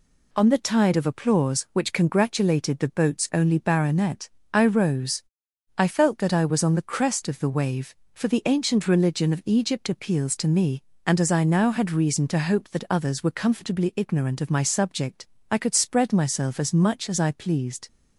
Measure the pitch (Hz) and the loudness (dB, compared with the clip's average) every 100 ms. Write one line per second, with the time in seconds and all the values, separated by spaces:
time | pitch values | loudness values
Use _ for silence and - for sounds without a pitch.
0 | _ _ _ - 214 269 - 226 202 165 | _ _ _ 2 4 4 2 2 4 2
1 | 151 - 247 202 135 135 - 190 - - | 0 -2 0 2 2 -2 -2 -4 -2 0
2 | 165 196 208 - 190 156 - 143 143 - | 2 2 0 0 0 2 0 -4 -4 0
3 | 156 139 - 165 165 160 - 165 151 160 | 0 0 -4 0 2 2 0 0 0 0
4 | 196 - - _ _ 208 226 214 180 131 | -2 -4 -14 _ _ 2 2 2 0 0
5 | 131 - _ _ _ _ _ - 185 - | -4 -8 _ _ _ _ _ -2 -2 2
6 | 302 - 185 175 160 151 165 165 - - | 2 2 0 0 0 0 2 0 -2 -2
7 | 262 - - 143 143 139 135 131 135 _ | -2 -2 -6 -4 -2 -2 -2 -4 -8 _
8 | _ - 226 233 - 285 - 233 185 180 | _ -6 -2 0 0 0 0 0 2 4
9 | 180 160 156 160 - 220 233 254 - 185 | 2 0 -2 -2 0 0 0 -4 -4 -6
10 | - 165 139 - 156 170 170 135 _ - | -2 -2 -2 -2 0 2 0 -2 _ -8
11 | - 170 170 165 160 170 226 233 190 160 | -2 0 2 2 2 2 2 0 -2 0
12 | 156 143 143 165 160 202 - 170 - 175 | 0 0 -2 -2 0 -2 -2 -10 -4 -4
13 | 143 139 165 - 226 226 - 180 180 - | -2 -2 -4 -2 -2 -2 -4 -2 -2 -2
14 | 202 156 131 131 147 143 139 - 196 - | -2 -2 -2 -4 -2 -2 0 -2 -2 -4
15 | 131 - - _ _ 220 240 - - 247 | -8 -8 -20 _ _ -4 -2 -2 0 0
16 | 254 196 147 - 135 131 147 165 190 233 | 2 0 0 -2 -4 -4 0 2 2 0
17 | - 180 160 - 185 156 123 127 - _ | -4 0 -2 -2 -4 -2 -4 -10 -18 _
18 | _ | _